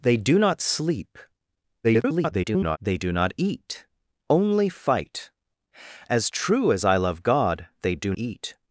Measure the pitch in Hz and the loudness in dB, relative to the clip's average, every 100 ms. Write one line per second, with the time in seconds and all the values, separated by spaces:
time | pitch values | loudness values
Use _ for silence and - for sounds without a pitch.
0 | 123 120 101 185 208 170 - - 160 131 | 2 2 2 4 2 0 -4 -2 -2 -4
1 | - - - _ _ _ _ _ 113 113 | -8 -18 -20 _ _ _ _ _ 2 4
2 | 269 160 147 95 90 110 82 78 104 90 | 2 0 -2 -2 -2 0 -2 -2 -2 -2
3 | 90 87 92 - 196 - - - _ _ | -2 0 -2 0 -4 -4 -12 -18 _ _
4 | _ _ _ 156 208 208 202 - - 117 | _ _ _ 2 2 0 0 -2 -2 -2
5 | 73 - - _ _ _ _ - - - | -4 -14 -18 _ _ _ _ -20 -20 -20
6 | - 120 - - - 240 208 98 98 95 | -2 -2 -2 -6 -2 0 2 2 2 2
7 | 92 82 117 139 104 80 87 _ 95 87 | 0 -2 0 2 0 -2 -8 _ -4 -4
8 | 101 95 120 - - - _ | -4 -4 -6 -10 -14 -18 _